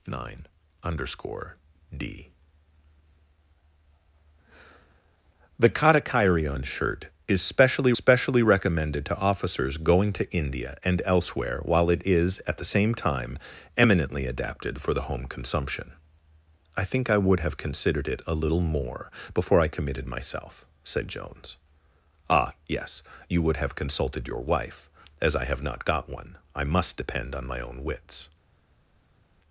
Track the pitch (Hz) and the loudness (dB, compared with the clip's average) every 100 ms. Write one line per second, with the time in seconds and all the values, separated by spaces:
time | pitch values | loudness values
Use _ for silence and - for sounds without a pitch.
0 | - 65 58 55 - _ _ _ 85 80 | -10 -10 -10 -14 -20 _ _ _ -8 -4
1 | 62 - 52 50 - - _ _ _ 71 | -6 -6 -8 -10 -12 -18 _ _ _ -10
2 | 53 50 - _ _ _ _ _ _ _ | -10 -10 -18 _ _ _ _ _ _ _
3 | _ _ _ _ _ _ _ _ _ _ | _ _ _ _ _ _ _ _ _ _
4 | _ _ _ _ _ - - - _ _ | _ _ _ _ _ -20 -20 -20 _ _
5 | _ _ _ _ _ - 117 - 156 156 | _ _ _ _ _ 4 4 6 4 4
6 | - 123 101 85 76 67 65 - 58 52 | 2 2 4 2 0 -4 -6 -4 -4 -4
7 | - _ - 104 - - 131 - 131 120 | -14 _ 0 2 4 6 4 6 2 4
8 | - 127 - 123 110 98 95 82 76 73 | 4 4 4 4 6 4 4 0 -2 -4
9 | 71 - 98 98 - - 65 73 80 90 | -4 0 0 0 0 0 -2 0 4 4
10 | 104 98 - 92 73 65 62 - 90 90 | 4 -2 -4 -2 -2 -4 -8 -6 -2 0
11 | 95 90 - - 60 67 - 85 85 82 | 2 2 2 -2 -4 -6 0 2 4 2
12 | 95 87 87 90 - - - 104 107 117 | 4 4 4 0 -2 -2 0 2 2 0
13 | - 67 60 65 - - - - 120 92 | -2 -2 -6 -10 -14 -20 -8 2 6 6
14 | 69 71 64 62 57 - - 50 - 69 | 2 -2 -4 -4 -6 -6 -8 -4 -2 -2
15 | 67 62 64 - - 78 67 - - - | -2 -6 -6 -4 -2 -2 -2 -6 -8 -20
16 | _ _ _ _ _ _ _ - 95 131 | _ _ _ _ _ _ _ -6 -2 -2
17 | 123 107 95 92 82 - 73 69 95 69 | 2 2 4 4 2 -4 -2 2 2 0
18 | 65 64 - 78 78 85 82 76 64 - | -4 -6 -4 -2 2 2 2 -2 -4 -8
19 | - - - - - 92 80 - 71 64 | -12 -16 -4 -4 4 4 4 0 -4 -4
20 | 60 60 - - - - - _ - - | -6 -4 -4 -4 -10 -20 -20 _ -2 -2
21 | 53 52 50 - - - _ _ _ _ | -2 -10 -12 -16 -18 -18 _ _ _ _
22 | _ _ - 80 55 - - 76 - - | _ _ 2 2 2 -8 -8 -6 -4 -8
23 | - - - 87 80 71 71 - 73 - | -10 -20 -4 0 0 0 -4 -4 0 0
24 | 69 69 57 58 65 80 55 - - _ | 0 -2 -6 -8 -2 -2 -2 -14 -20 _
25 | - _ 80 71 64 65 71 57 - 80 | -20 _ 0 0 -2 -4 -4 -4 -2 -2
26 | - 62 - - _ 71 73 87 87 - | -4 -12 -14 -20 _ -6 0 2 2 0
27 | - - 57 69 64 62 60 60 71 67 | -6 -6 -6 -8 -6 -8 -8 -8 -8 -8
28 | - - - _ _ _ _ _ _ _ | -6 -6 -6 _ _ _ _ _ _ _
29 | _ _ _ _ _ | _ _ _ _ _